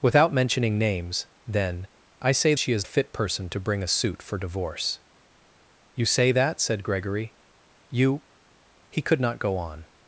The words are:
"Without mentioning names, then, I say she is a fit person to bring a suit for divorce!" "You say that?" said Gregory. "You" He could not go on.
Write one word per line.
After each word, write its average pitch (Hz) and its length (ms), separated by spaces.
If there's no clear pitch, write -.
"Without 147 320
mentioning 120 460
names, 90 480
then, 95 420
I 127 100
say 151 280
she - 140
is 104 120
a - 80
fit - 240
person 95 360
to 101 120
bring 101 200
a 90 60
suit - 340
for - 160
divorce!" 90 640
"You 120 100
say 127 300
that?" 131 260
said 101 240
Gregory. 101 500
"You" 131 340
He - 120
could 143 200
not 120 180
go 98 160
on. 82 300